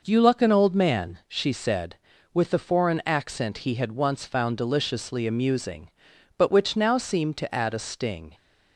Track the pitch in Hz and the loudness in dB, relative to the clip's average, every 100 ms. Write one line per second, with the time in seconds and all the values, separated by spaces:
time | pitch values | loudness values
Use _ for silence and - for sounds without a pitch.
0 | - 226 233 240 226 202 202 190 180 113 | 2 6 6 6 4 6 4 4 2 2
1 | 87 90 _ - 147 123 - 98 85 - | -2 -12 _ -4 -4 -2 -2 -2 -4 -14
2 | _ _ _ 170 175 170 - 180 175 165 | _ _ _ -2 0 0 0 0 2 0
3 | - 151 - - 113 98 135 117 117 113 | 0 -2 -4 -6 -6 -4 -4 -2 -4 -2
4 | 143 139 - 131 120 117 120 147 - 120 | -2 -4 -6 -4 -2 -2 -2 -2 -2 -6
5 | - 127 113 117 131 131 98 78 80 _ | -6 -4 -2 -2 0 -2 -4 -12 -18 _
6 | _ _ _ _ 180 202 202 214 214 254 | _ _ _ _ 4 4 2 -2 0 0
7 | - 180 156 151 - 120 113 107 - - | 0 -2 -2 -4 -6 -4 -4 -4 -8 -6
8 | 120 85 80 - _ _ _ | -6 -6 -12 -20 _ _ _